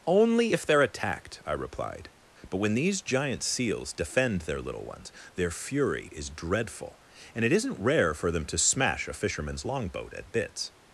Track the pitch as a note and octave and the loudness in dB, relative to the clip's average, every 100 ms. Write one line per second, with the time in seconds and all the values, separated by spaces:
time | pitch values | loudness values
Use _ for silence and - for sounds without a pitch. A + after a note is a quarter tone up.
0 | - F#3+ A#3 A#3 A#3 E3+ - D3 C3+ - | 6 6 8 6 4 2 4 6 6 2
1 | G#2+ - - - - D2 C2 - A1 G1+ | -4 -4 -8 -12 -6 -4 -4 -6 -8 -8
2 | - - - - - F#2+ G#2 A2+ F3 G3 | -16 -20 -20 -20 -6 0 2 2 2 -2
3 | - B2+ C#3+ G2 - - A#2+ B1 B1+ - | 0 0 0 -2 -2 -2 0 -2 -4 -6
4 | D#2+ - B2+ F#2+ D#2+ C#2 B1+ A1 G#1 G1+ | 0 2 2 0 -2 -6 -6 -8 -10 -12
5 | - - - - F2 F2 - C#3 B2 B1+ | -14 -18 -12 -2 -2 -2 -4 0 2 0
6 | G1+ - C#2+ C#2+ E2 G2+ A#2 - - - | -6 -10 -10 -8 -2 -2 -2 -10 -14 -14
7 | - - - A#2 A2+ G3 C4 G3 G#2 D3+ | -20 -20 -12 0 4 4 2 0 2 4
8 | E2+ D2 E2+ E2 D2+ - - - B2 C#2 | 4 2 0 0 -2 0 2 2 0 0
9 | - - G2+ - D2+ C#2+ G#2+ C3+ F#2+ - | -6 -4 -4 -2 -6 -6 -4 -4 -4 -6
10 | G#1+ - - A2+ - - - - - | -10 -14 -4 -4 -4 -8 -10 -12 -20